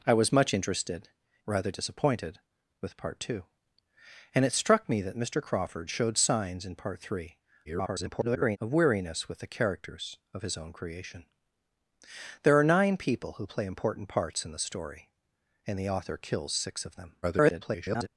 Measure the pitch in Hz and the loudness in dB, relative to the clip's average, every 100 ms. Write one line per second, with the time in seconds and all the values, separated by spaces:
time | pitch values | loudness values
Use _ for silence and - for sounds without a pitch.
0 | - 113 110 135 135 104 98 92 - 85 | 6 6 6 4 4 0 0 -2 -4 -8
1 | - _ _ _ - 101 95 - - - | -10 _ _ _ -4 -2 -2 -4 -8 0
2 | 147 120 82 - _ _ _ _ 98 - | 2 2 -4 -10 _ _ _ _ -12 -6
3 | 82 - - 110 - _ _ _ _ _ | -8 -8 -6 -8 -8 _ _ _ _ _
4 | - - - 131 135 - - 220 - 110 | -20 -20 0 2 4 2 4 4 4 -2
5 | 95 117 117 156 - 101 90 82 85 - | -2 -4 -2 -2 -2 -2 -2 -6 -8 0
6 | 113 110 - 117 95 90 92 87 104 90 | 0 2 2 2 0 -6 -8 -8 -8 -8
7 | - 95 82 _ _ _ - 87 95 92 | -6 -6 -6 _ _ _ -8 -4 -2 -4
8 | 92 - 117 123 123 101 113 156 160 104 | -4 -2 0 2 2 0 0 4 4 4
9 | 87 80 - 85 - - 110 85 - - | 0 -6 -8 -10 -10 0 0 0 -8 -12
10 | - - _ 98 95 85 80 82 87 85 | -12 -14 _ -10 -8 -8 -10 -10 -10 -10
11 | - 90 - _ _ _ _ _ _ _ | -12 -16 -20 _ _ _ _ _ _ _
12 | - - - - 151 147 151 175 196 190 | -20 -16 -16 2 6 8 8 6 4 2
13 | - 117 80 - 101 - 98 92 110 107 | 0 -2 -4 -8 -6 -4 -4 -2 -2 -2
14 | 101 113 82 - - 78 - 98 78 76 | -2 -2 -2 -6 -8 -8 -8 -6 -8 -12
15 | _ _ _ _ _ _ - 98 98 95 | _ _ _ _ _ _ -6 -2 0 -2
16 | - 80 - 101 71 - - - 95 - | -4 -10 -4 -4 -2 -4 -4 -8 -12 -14
17 | 90 _ 87 85 151 82 - 107 - 113 | -18 _ -2 6 4 4 -4 -6 -2 -4
18 | - | -2